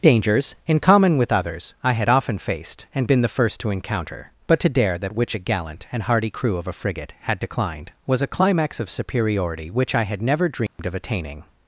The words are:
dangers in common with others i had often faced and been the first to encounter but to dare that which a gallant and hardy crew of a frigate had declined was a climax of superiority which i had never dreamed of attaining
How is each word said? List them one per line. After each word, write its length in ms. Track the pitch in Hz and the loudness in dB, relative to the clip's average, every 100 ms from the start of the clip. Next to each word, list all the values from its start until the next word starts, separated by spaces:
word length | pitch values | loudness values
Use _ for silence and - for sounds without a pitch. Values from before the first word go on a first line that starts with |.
dangers 540 | 165 117 104 110 - - | 6 6 4 2 0 -8
in 140 | - 156 | 0 2
common 400 | - 202 190 147 | 6 6 6 4
with 120 | 120 | 4
others 440 | 104 85 82 - _ | 2 0 -8 -12 _
i 80 | 127 | 0
had 180 | 113 107 | 0 4
often 300 | 131 - 101 | 2 2 -6
faced 480 | - 82 - - - | -4 -6 -6 -12 -8
and 100 | 139 | -4
been 160 | 120 131 | 2 2
the 140 | 117 | 2
first 240 | - 113 - | 2 0 0
to 100 | 110 | -4
encounter 600 | 95 - 101 82 - - _ - | -4 -4 -6 -6 -12 -18 _ 0
but 120 | 165 | 2
to 80 | 165 | 4
dare 280 | 127 101 87 | 2 2 0
that 160 | 95 | -4
which 220 | 104 120 | -2 -2
a 60 | 98 | -2
gallant 480 | 90 98 80 78 - | -4 -4 -4 -12 -8
and 120 | 120 | -6
hardy 260 | 107 113 107 | 0 0 0
crew 260 | - 120 | -2 -2
of 140 | 90 85 | -2 -4
a 40 | |
frigate 420 | - 104 85 73 - | -4 -6 -6 -10 -10
had 140 | - 101 | -6 -4
declined 540 | - - 95 78 76 _ - | -4 -2 -4 -6 -14 _ -2
was 140 | 127 | 0
a 140 | 139 | 0
climax 440 | - 202 175 156 - | 2 2 2 0 -4
of 100 | 104 | -6
superiority 800 | - - 123 110 101 87 80 80 | -6 -2 0 0 0 -2 -4 -4
which 260 | 110 131 | -2 0
i 80 | 123 | 0
had 180 | 101 101 | -2 -2
never 260 | 117 151 175 | 0 0 0
dreamed 380 | - 110 - | 0 -4 -4
of 100 | 90 | -6
attaining 480 | 90 - 104 76 71 - _ | -6 -4 -4 -4 -12 -16 _